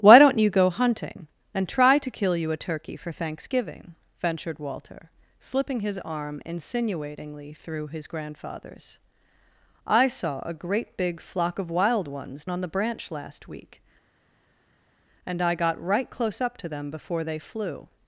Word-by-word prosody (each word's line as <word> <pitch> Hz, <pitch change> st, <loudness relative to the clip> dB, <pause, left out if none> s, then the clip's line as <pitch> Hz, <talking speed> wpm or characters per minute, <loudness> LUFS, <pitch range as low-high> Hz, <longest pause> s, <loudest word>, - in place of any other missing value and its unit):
"Why 215 Hz, +4 st, +15 dB
don't 275 Hz, -4 st, +10 dB
you 215 Hz, -1 st, +6 dB
go 185 Hz, -1 st, +5 dB
hunting, 230 Hz, -6 st, -1 dB, 0.3 s
and 190 Hz, -2 st, -1 dB
try 265 Hz, +2 st, +7 dB
to 265 Hz, -3 st, -5 dB
kill 190 Hz, -6 st, +1 dB
you 160 Hz, -1 st, -1 dB
a 160 Hz, -, -1 dB
turkey 160 Hz, -1 st, -5 dB
for 170 Hz, -, -7 dB
Thanksgiving?" 170 Hz, -, -4 dB, 0.3 s
ventured 165 Hz, -2 st, -2 dB
Walter, 145 Hz, -3 st, -10 dB, 0.3 s
slipping 265 Hz, -2 st, -2 dB
his 205 Hz, -1 st, -3 dB
arm 150 Hz, -3 st, -6 dB
insinuatingly 150 Hz, -6 st, -4 dB
through 155 Hz, 0 st, -7 dB
his 150 Hz, 0 st, -8 dB
grandfather's. 150 Hz, -2 st, -9 dB, 0.9 s
"I 235 Hz, +5 st, +6 dB
saw 140 Hz, -, 0 dB
a 170 Hz, -, -6 dB
great 190 Hz, +8 st, -3 dB
big 175 Hz, -2 st, -2 dB
flock 175 Hz, 0 st, -2 dB
of 185 Hz, -3 st, -4 dB
wild 195 Hz, +3 st, +2 dB
ones 140 Hz, +1 st, -9 dB
on 180 Hz, +1 st, -2 dB
the 180 Hz, -, -4 dB
branch 215 Hz, +6 st, -2 dB
last -, -, -8 dB
week, -, -, -15 dB, 1.4 s
and 180 Hz, -1 st, -4 dB
I 175 Hz, -1 st, +3 dB
got 165 Hz, -1 st, 0 dB
right 205 Hz, +8 st, 0 dB
close 230 Hz, 0 st, -1 dB
up 245 Hz, 0 st, -2 dB
to 170 Hz, -, -7 dB
them 145 Hz, -2 st, -6 dB
before 165 Hz, +2 st, -4 dB
they 160 Hz, -1 st, -4 dB
flew." 185 Hz, -1 st, -7 dB
175 Hz, 160 wpm, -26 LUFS, 155-215 Hz, 1.4 s, Why